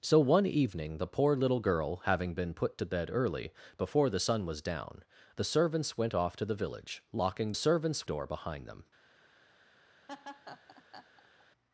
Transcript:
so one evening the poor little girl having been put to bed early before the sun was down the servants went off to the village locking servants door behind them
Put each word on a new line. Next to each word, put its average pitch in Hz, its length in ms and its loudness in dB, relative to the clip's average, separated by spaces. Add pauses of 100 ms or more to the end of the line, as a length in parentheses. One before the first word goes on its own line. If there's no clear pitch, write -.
so 156 160 8
one 160 280 6
evening 82 500 0
the 90 80 0
poor 143 300 2
little 127 240 2
girl 87 380 2
having 90 360 0
been 85 220 -4
put - 240 -2
to 98 80 -2
bed 87 240 -2
early 80 420 -2 (240)
before 143 320 2
the 95 100 0
sun 107 280 0
was 80 120 -4
down - 440 -6 (320)
the - 80 -4
servants 156 540 0
went 113 180 0
off 87 220 0
to 113 80 -2
the 107 100 -2
village 69 560 -8
locking 107 420 -2
servants 156 540 0
door 76 220 -4
behind 73 400 -8
them 52 200 -16 (3000)